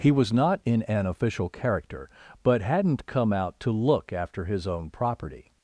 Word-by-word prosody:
He 145 - +7
was 130 -5 +3
not 165 +11 +4
in 115 -2 +3
an 105 -2 0
official 95 +1 -1
character, - - -4 0.3
but 120 -4 +4
hadn't 165 - +1
come 115 -6 +1
out 95 -3 -3
to - - -1
look 115 0 +1
after 90 +1 -5
his 100 -2 -3
own 85 -3 -4
property. 120 +7 -5
115 Hz, 180 wpm, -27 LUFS, 95-125 Hz, 0.3 s, He